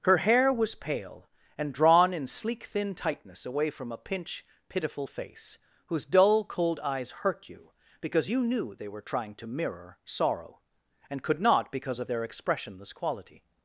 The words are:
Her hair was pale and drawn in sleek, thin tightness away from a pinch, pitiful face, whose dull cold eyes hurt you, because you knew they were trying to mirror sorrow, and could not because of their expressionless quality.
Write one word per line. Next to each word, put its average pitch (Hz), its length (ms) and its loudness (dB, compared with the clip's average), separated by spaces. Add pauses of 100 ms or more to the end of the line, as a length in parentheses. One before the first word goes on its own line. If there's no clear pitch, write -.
Her 185 140 6
hair 254 340 4
was 226 220 0
pale 95 560 -8 (280)
and 147 160 -4
drawn 165 380 8
in 156 140 -4
sleek, 233 380 -2
thin 202 320 -6
tightness - 500 -6
away 143 240 0
from 123 220 -8
a 113 60 -8
pinch, - 460 -6 (240)
pitiful 156 380 -4
face, - 520 -6 (300)
whose 160 180 -2
dull 202 400 6
cold 170 340 -2
eyes 135 320 -6
hurt - 380 -4
you, - 220 -20 (280)
because 156 300 0
you 254 160 0
knew 214 320 -2
they 104 120 -10
were 101 140 -10
trying 110 340 -4
to 117 120 -12
mirror 107 560 -8
sorrow, 107 560 2 (500)
and 139 140 -4
could 151 160 2
not 175 320 4
because 131 260 -4
of 123 120 -4
their 117 160 -2
expressionless 104 680 -4
quality. 110 540 -8 (180)